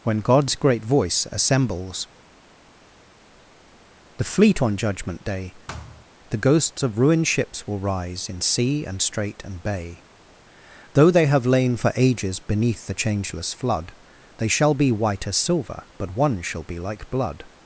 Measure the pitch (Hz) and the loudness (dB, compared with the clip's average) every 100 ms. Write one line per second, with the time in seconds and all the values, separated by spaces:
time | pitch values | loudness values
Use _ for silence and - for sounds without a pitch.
0 | 117 110 104 131 139 - 143 117 110 139 | 0 -2 4 4 4 0 2 0 2 2
1 | 90 - - 104 - 135 127 90 95 92 | 2 -2 -4 -4 0 2 0 -2 -8 -10
2 | - - - - _ - - - - - | -12 -16 -20 -20 _ -20 -20 -20 -20 -20
3 | - - - - - - - - - - | -20 -20 -20 -20 -20 -20 -20 -20 -20 -20
4 | - - - - 214 180 120 101 110 95 | -20 -8 -4 4 4 6 0 0 -2 -4
5 | - 85 - 95 92 - - - - - | -8 -8 -8 -8 -10 -14 -14 -14 -16 -20
6 | - - - 110 123 156 - - 131 104 | -20 -20 -8 0 4 4 2 -2 -4 2
7 | 139 165 160 - 110 - - 101 98 95 | 4 4 2 -2 -4 -8 -8 -4 -2 -4
8 | 90 90 - 90 - - 123 147 - 98 | -6 -8 -10 -6 -4 0 0 -2 -4 -4
9 | - - 104 - 98 92 104 98 85 85 | -4 -2 -6 -8 -12 -8 -6 -6 -8 -16
10 | _ _ _ - - - - - - 139 | _ _ _ -20 -20 -20 -20 -20 0 6
11 | 165 175 151 143 120 131 127 117 120 - | 8 8 4 4 4 2 2 2 0 4
12 | 131 117 95 92 - 104 117 107 - 95 | 2 2 -4 -6 -2 0 0 -2 -6 -4
13 | 113 104 95 82 85 - 127 90 85 - | -2 -2 -4 -8 -8 -4 -2 -2 -6 -18
14 | - - - - 117 - 151 139 139 107 | -20 -20 -20 -4 -2 2 2 4 2 2
15 | 110 98 - - - 175 113 - - - | 0 -2 -4 -4 0 -2 -2 -12 -16 -10
16 | 95 95 147 101 82 85 78 85 92 107 | -8 0 0 0 -6 -10 -10 -8 -8 -8
17 | - 131 110 73 - - | -6 -4 -4 -8 -16 -20